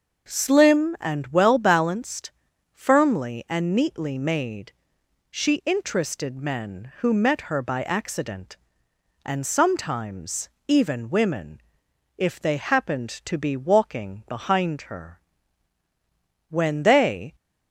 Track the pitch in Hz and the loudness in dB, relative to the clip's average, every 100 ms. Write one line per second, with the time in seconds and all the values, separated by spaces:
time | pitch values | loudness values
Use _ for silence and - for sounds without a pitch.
0 | _ _ - - - 277 302 302 320 330 | _ _ -10 -6 4 8 8 6 0 -4
1 | 160 147 131 160 208 247 208 165 165 196 | -4 -4 0 4 6 6 4 4 2 -4
2 | - - - _ _ _ _ _ - 269 | -8 -14 -14 _ _ _ _ _ 4 6
3 | 302 196 120 117 - 170 170 196 294 - | 6 0 -4 -10 -6 -2 0 0 0 -4
4 | 151 131 143 160 123 107 - _ _ _ | -6 -4 -2 -2 -4 -10 -14 _ _ _
5 | _ _ _ - - 294 - 381 - 190 | _ _ _ -4 0 0 0 -2 -2 -4
6 | 151 - 143 131 143 131 107 92 120 - | -4 -6 -8 -6 -4 -4 -6 -10 -14 -4
7 | 240 214 233 302 - 147 127 127 - 185 | 0 2 2 0 -2 -4 -2 -6 -2 -4
8 | - - 123 95 92 - _ _ _ _ | -4 -8 -8 -10 -12 -20 _ _ _ _
9 | _ _ - 139 135 - 349 370 - 120 | _ _ -6 -6 -2 2 2 2 -2 -6
10 | 107 95 80 - - _ - 285 190 123 | -6 -10 -10 -10 -10 _ 2 2 2 -2
11 | 113 185 220 120 76 78 _ _ _ _ | -2 0 0 -2 -8 -18 _ _ _ _
12 | _ - 180 - 165 143 - 269 - 139 | _ -4 -4 -2 -4 -4 0 -2 0 -6
13 | 117 - - 160 147 135 143 208 214 123 | -6 -12 -6 -4 -2 -4 2 2 2 -8
14 | 98 98 - 117 - 190 180 147 - 95 | -10 -14 -10 -10 0 0 0 -6 -10 -14
15 | 82 87 _ _ _ _ _ _ _ _ | -14 -20 _ _ _ _ _ _ _ _
16 | _ _ _ _ _ 160 160 151 160 277 | _ _ _ _ _ -2 -2 2 6 6
17 | 202 95 113 _ _ _ _ | 4 -2 -12 _ _ _ _